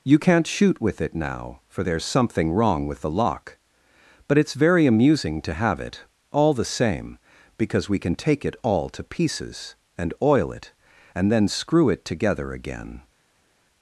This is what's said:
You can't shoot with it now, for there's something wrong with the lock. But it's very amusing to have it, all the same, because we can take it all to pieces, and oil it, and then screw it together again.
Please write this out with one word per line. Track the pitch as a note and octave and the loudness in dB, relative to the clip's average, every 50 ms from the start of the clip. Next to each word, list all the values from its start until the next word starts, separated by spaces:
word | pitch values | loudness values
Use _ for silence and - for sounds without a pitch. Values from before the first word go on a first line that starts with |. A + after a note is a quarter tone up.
| _ | _
You | C3 C#3+ | 4 4
can't | D#3 - F#3 F3 E3+ D#3 | 6 6 4 4 4 2
shoot | - - - G3+ G3 E3+ - | 0 0 2 2 2 2 2
with | A2+ G2+ - - | 0 -2 0 -2
it | E2 C#2+ - | -6 -4 -4
now, | E2 D#2 C#2 C2 B1 A#1+ B1 C2 - _ _ | -4 -4 -4 -6 -8 -10 -14 -16 -18 _ _
for | - - | -8 -6
there's | F2+ F2+ E2 D#2+ - | -4 -2 -2 -2 -4
something | - - C#3 A#2+ G#2+ - G2 E2 D#2+ | -2 0 0 0 2 0 0 0 0
wrong | D#2+ G#2 A#2 G#2+ F2 D2 C#2+ | 2 2 2 2 0 0 -4
with | D2 C#2+ - | -6 -8 -6
the | - D#2 | -6 -4
lock. | D#2 G2 A#2 G2 C#2 - _ - - _ _ _ _ _ _ _ _ _ _ _ _ _ _ | -2 0 -2 -2 -2 -6 _ -20 -20 _ _ _ _ _ _ _ _ _ _ _ _ _ _
But | - C#3+ | 2 2
it's | D3 D3+ - - | 2 2 0 0
very | B2 D3+ E3 F#3 F3 D#3 | 0 2 4 4 4 4
amusing | C3 A2+ G#2+ B2 D3 D#3+ C#3 - F2 D#2 D#2 | 4 6 6 6 6 4 4 0 -4 -6 -4
to | - - D#2+ | -6 -6 -4
have | D#2 A#2 A2 F2 C#2 | -2 -2 -2 -2 -2
it, | A#1+ A#1+ - - - _ _ _ _ _ | -6 -12 -12 -16 -20 _ _ _ _ _
all | - C#3+ D3 D#3 D3 | 0 2 2 2 2
the | A#2+ F#2+ | 0 -2
same, | - - - C3 A2 E2+ C2 A#1 A#1 A#1+ _ _ _ _ _ _ _ _ | -4 -2 -2 0 0 0 -4 -8 -12 -16 _ _ _ _ _ _ _ _
because | - A2+ - - G2+ E2+ - | -4 -4 0 0 -2 0 0
we | G2+ | -2
can | F#2 - F#2+ D#2+ | -2 0 -2 -4
take | - - D#3 D3+ - - | -2 0 0 0 0 -2
it | D#2 - - | -8 -8 -2
all | - A2+ G2+ E2+ C#2+ C#2+ | 0 0 0 0 0 -4
to | - - | -10 -12
pieces, | G#2 _ - - E3+ C#3+ - - B1+ A1+ - - - - - _ _ _ _ | -14 _ -4 -4 -2 -2 -2 -6 -10 -12 -12 -16 -18 -18 -20 _ _ _ _
and | - F2 E2 - _ | -6 -6 -6 -4 _
oil | - D3 D3 A#2+ E2 C2 | 2 2 4 2 2 -2
it, | A#1+ A1+ - - _ _ _ _ _ _ _ _ _ | -6 -12 -16 -20 _ _ _ _ _ _ _ _ _
and | F2+ F#2 G2+ | 0 2 2
then | A#2 A2 G#2 | 4 4 2
screw | F2+ - - - - D#3+ E3+ E3 | 2 0 -4 -4 0 2 2 4
it | A#2 E2+ - _ | 2 0 -2 _
together | - F#2 D#2 A2+ G#2 E2+ D2 C#2 C2+ | -10 -4 -2 0 0 0 -2 -4 -8
again. | C2+ C2 B1 C2+ B1+ A#1 A1 A1+ A#1 B1+ _ _ _ _ _ _ _ _ _ _ _ _ _ _ _ _ | -8 -10 -10 -10 -10 -10 -12 -12 -14 -16 _ _ _ _ _ _ _ _ _ _ _ _ _ _ _ _